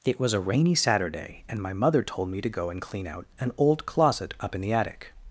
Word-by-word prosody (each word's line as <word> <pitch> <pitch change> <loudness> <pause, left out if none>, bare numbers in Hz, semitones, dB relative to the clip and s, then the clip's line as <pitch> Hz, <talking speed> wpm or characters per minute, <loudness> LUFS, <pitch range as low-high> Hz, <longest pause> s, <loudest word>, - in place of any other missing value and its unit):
It 130 - 0
was 125 -3 +2
a 100 - +2
rainy 135 - +3
Saturday 100 - +1
and 110 -3 -5
my 95 0 -6
mother 150 +10 +4
told 95 0 -5
me 95 +1 -5
to 120 - -2
go 85 -6 -4
and 90 +1 -9
clean 95 -1 -8
out 85 +3 -11
an 130 -1 -2
old 150 +1 +4
closet - - +2
up - - -6
in 95 - -4
the 100 +3 -3
attic. 115 -2 -2
105 Hz, 250 wpm, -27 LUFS, 95-125 Hz, -, mother